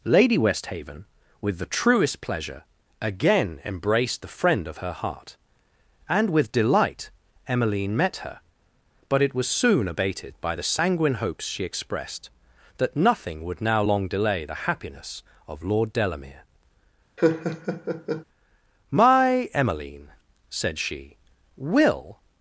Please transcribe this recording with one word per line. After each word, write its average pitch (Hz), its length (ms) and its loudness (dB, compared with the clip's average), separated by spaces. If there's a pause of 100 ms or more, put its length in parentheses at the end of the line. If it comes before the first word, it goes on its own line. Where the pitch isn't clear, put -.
Lady 208 320 6
Westhaven, 87 680 -2 (360)
with 98 180 -2
the - 180 -6
truest 233 440 2
pleasure, 76 420 -6 (400)
again 107 600 0
embraced 101 600 -2
the - 100 -16
friend 120 340 0
of 80 120 -10
her 90 140 -6
heart; - 440 -8 (720)
and 202 220 2
with 151 200 2
delight 123 600 2 (360)
Emmeline 104 480 0
met 165 220 0
her; - 220 -12 (680)
but 135 120 2
it 135 140 0
was 127 120 0
soon 180 400 2
abated 87 540 -4
by 85 140 -2
the 87 100 -6
sanguine 160 520 0
hopes 101 280 -4
she - 220 -6
expressed - 640 -8 (480)
that - 180 -2
nothing 139 480 0
would 87 160 -6
now 110 240 2
long 101 260 2
delay 98 380 -2
the 76 240 -6
happiness - 540 -8 (240)
of 78 180 -12
Lord 107 300 0
Delamere. 76 500 -4 (2500)
'My 254 580 4
Emmeline,' 73 640 -2 (400)
said - 260 -4
she, 69 420 -8 (380)
'will 143 640 0 (220)